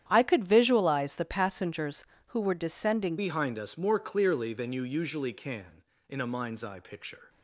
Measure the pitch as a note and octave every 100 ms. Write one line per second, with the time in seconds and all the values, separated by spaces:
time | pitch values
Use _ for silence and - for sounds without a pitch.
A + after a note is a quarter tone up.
0 | - G#3 B3+ E4 F#3 G#3+ A#3+ A#3+ F3 D3
1 | C#3+ - E3 G3 F#3+ - F3 D#3+ D3+ D3
2 | - _ _ A#3 G3 F3 E3 - G#3+ A3
3 | F#3+ E3 G3 D#3 C#3 A2 G#2 - F#3+ G#3+
4 | G#3 G3+ F#3+ C#3+ A2+ A2 A#2+ B2+ B2 D3
5 | D#3+ D3+ C3 A2 C#3+ A2+ F2+ D#2+ _ _
6 | _ C#3 A#2+ B2 A#2+ A2+ A2 F#2+ - G#2
7 | - - - _